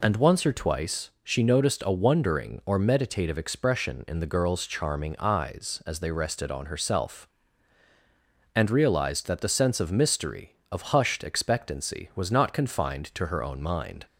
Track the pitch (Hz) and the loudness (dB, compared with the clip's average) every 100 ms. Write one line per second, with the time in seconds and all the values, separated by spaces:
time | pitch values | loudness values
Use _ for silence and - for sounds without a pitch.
0 | 110 107 147 185 156 - - 71 80 - | 4 6 6 6 2 0 0 0 -2 -6
1 | - _ - - 117 127 139 - - 92 | -10 _ -4 2 4 6 4 0 -2 4
2 | 113 160 104 76 55 - - 98 104 139 | 4 4 2 0 -4 -8 0 2 4 2
3 | 135 - 85 80 - - 127 127 - 64 | 0 -2 -2 -2 -6 -2 0 0 -4 -6
4 | - 82 80 87 87 90 - - 78 73 | -6 -4 0 0 2 0 -4 -4 -2 -2
5 | 78 - 104 101 65 - - - - 80 | -4 -2 0 0 -2 -8 -10 -10 -8 -4
6 | 82 82 78 - 69 69 73 78 - 95 | -4 -2 -4 -4 -6 -6 -6 -6 -2 -2
7 | 58 - - _ _ _ _ _ _ _ | -2 -10 -20 _ _ _ _ _ _ _
8 | _ _ _ _ _ 117 107 127 151 82 | _ _ _ _ _ 2 4 4 4 2
9 | 71 73 - 87 104 - 131 - 82 98 | 0 -4 -4 -2 -2 2 2 2 0 2
10 | 151 - 76 - - _ _ 92 - 147 | 2 0 -4 -8 -14 _ _ -8 2 2
11 | 120 - - - - - - 71 - - | 4 -2 -4 -4 0 -2 -2 -8 -6 -8
12 | - - 92 123 135 - 139 - 71 67 | -8 -6 0 2 2 0 -2 0 -2 -4
13 | 78 - 82 82 65 67 78 85 - 85 | -10 -6 -4 -2 -4 -4 -2 -2 -4 -12
14 | - | -18